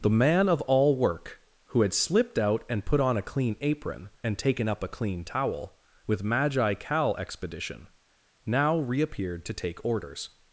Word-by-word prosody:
The 105 - +3
man 155 - +5
of 170 -4 +3
all 135 +1 +5
work, 85 -10 -2 0.2
who 115 - +3
had 100 -3 0
slipped 235 - +3
out 105 +1 +1
and 110 -4 -3
put 145 - +3
on 130 -4 +3
a 100 - -4
clean 125 -6 -1
apron, 145 -9 -3
and 110 -4 -2
taken 125 -4 +1
up 105 0 -3
a - - -3
clean 95 -7 -5
towel, - - -3 0.3
with 105 -3 -1
magi 120 -1 +2
cal - - 0
expedition, - - -8 0.6
now 145 +8 +3
reappeared 120 - -2
to - - -5
take 85 -1 -7
orders. 115 -3 -3
120 Hz, 170 wpm, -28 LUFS, 105-145 Hz, 0.6 s, man